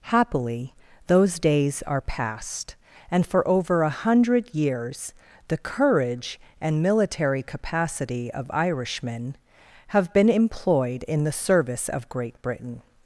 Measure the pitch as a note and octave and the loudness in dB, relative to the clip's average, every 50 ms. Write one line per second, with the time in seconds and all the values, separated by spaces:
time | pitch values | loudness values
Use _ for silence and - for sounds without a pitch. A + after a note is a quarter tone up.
0 | _ - A3+ A#3 A#3+ - - C#3+ B2 A#2 A#2 A#2+ B2+ C3+ _ - _ _ - _ | _ 2 2 2 2 2 -2 -4 -2 -4 -6 -6 -8 -12 _ -20 _ _ -20 _
1 | - - F3+ F#3 G3 F#3+ F3 E3 - D#3 D3 D3 C#3+ C#3+ C#3 - - - C#3+ C3+ | 0 4 6 6 6 4 2 2 2 4 4 4 2 0 -2 -4 -6 -4 -4 -4
2 | - - - - B2 A2+ A2 A2+ - - - - - - - _ _ _ - - | -4 -4 -4 -4 -4 -4 -4 -8 -12 -12 -12 -12 -12 -14 -16 _ _ _ -20 -20
3 | - - F3 F3+ E3+ - - F#3 - - F#3 F#3 E3+ - F3+ E3+ D#3 D#3 C3+ - | -10 -2 0 0 0 2 2 2 2 4 2 2 2 2 2 2 2 0 -2 -2
4 | - A3 A#3 A#3+ A#3+ A#3 B3 A#3+ A#3 - - D3+ D3+ C#3+ B2+ A#2+ A#2 B2 - - | 0 4 4 4 4 4 2 0 0 -2 -2 0 0 0 0 -2 -6 -8 -10 -12
5 | - - - - _ _ - - - - D#3+ - - - - - C#4 C#4+ A#3+ D3+ | -14 -14 -16 -18 _ _ -20 -20 -6 -6 -6 -4 -4 -10 -2 2 2 4 4 4
6 | B2+ B2 A#2+ B2 - - - - - - _ _ - D#3 D#3 D#3 D#3+ F#3+ G#3 A3 | 2 0 -2 -6 -8 -12 -14 -14 -18 -20 _ _ -2 -2 0 2 2 2 2 2
7 | G#3 - - - D#3+ C#3 C3+ C3+ C3 - - - - - - E3 - C3 - - | 2 0 0 -2 0 0 0 -2 -4 -8 -12 -10 -8 -4 -2 -2 -2 -2 -4 -6
8 | C3+ A#2+ B2 A#2+ A#2+ A#2+ - - C#3 C#3+ - D3+ E3 F3+ E3 C3 A#2+ - - - | -6 -6 -4 -6 -6 -6 -8 -8 -8 -4 -4 -2 -2 -2 -2 -4 -4 -6 -8 -8
9 | - B2 A#2 A#2 A#2+ C3 C#3 _ _ _ _ _ - - - - _ - - G#3 | -8 -8 -8 -8 -8 -10 -10 _ _ _ _ _ -20 -20 -20 -20 _ 0 2 2
10 | F#3 E3+ - G3 G3+ A3+ G#3+ G#3+ A3+ A3 - - - F#3+ E3+ C3+ B2+ B2 B2 B2 | 2 4 2 4 4 6 6 4 2 2 0 -2 0 2 2 2 2 0 -4 -8
11 | - - D#3+ D3+ D3+ D3+ D3 - - - F#3+ F3 C#3 B2 B2 - - - - C3+ | -6 -2 -2 0 0 0 -2 -4 0 2 4 4 4 0 -4 -6 -6 -4 -4 -6
12 | A#2+ _ - B2+ A#2+ A#2 _ _ - B2 A#2+ - A#2+ B2 A#2 A#2 _ _ _ _ | -6 _ -6 -6 -6 -6 _ _ -6 -6 -6 -6 -8 -12 -12 -14 _ _ _ _
13 | _ | _